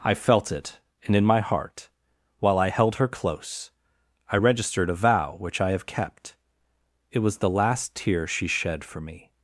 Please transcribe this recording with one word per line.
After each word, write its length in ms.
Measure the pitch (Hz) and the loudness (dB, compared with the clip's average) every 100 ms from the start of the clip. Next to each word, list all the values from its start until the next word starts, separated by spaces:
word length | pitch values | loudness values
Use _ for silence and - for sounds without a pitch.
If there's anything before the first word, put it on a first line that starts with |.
I 120 | - | 0
felt 360 | 101 - 110 - | 0 4 4 2
it, 280 | 76 - - _ _ | -8 -8 -18 _ _
and 100 | - | 0
in 80 | 104 | 2
my 180 | 104 113 | 4 2
heart, 480 | 104 85 - - - _ _ _ _ _ | 2 -2 -4 -16 -20 _ _ _ _ _
while 180 | 101 95 | 2 4
I 120 | 92 | 2
held 260 | - 110 | 2 2
her 120 | - 131 | 2 -4
close, 640 | - 98 76 - - - _ _ _ _ _ - | -2 -4 -4 -10 -14 -16 _ _ _ _ _ -2
I 60 | 104 | 2
registered 540 | 113 120 107 - 87 | 4 2 -2 -2 -2
a 40 | |
vow 420 | 87 117 107 71 82 | 2 2 2 0 -8
which 220 | 85 - | -10 -2
I 120 | 95 | -2
have 140 | 95 - | -2 -4
kept. 500 | - 92 _ - _ _ _ _ _ _ _ _ | -6 -6 _ -20 _ _ _ _ _ _ _ _
It 80 | 123 | 0
was 200 | 107 - | 0 0
the 100 | 98 | 0
last 460 | 95 107 127 - - | 2 2 0 -6 -6
tear 300 | - 87 80 | -2 0 -2
she 220 | - 85 | -4 -4
shed 380 | - 92 80 - | -2 -4 -6 -10
for 160 | - | -12
me. 300 | 78 80 _ _ | -12 -16 _ _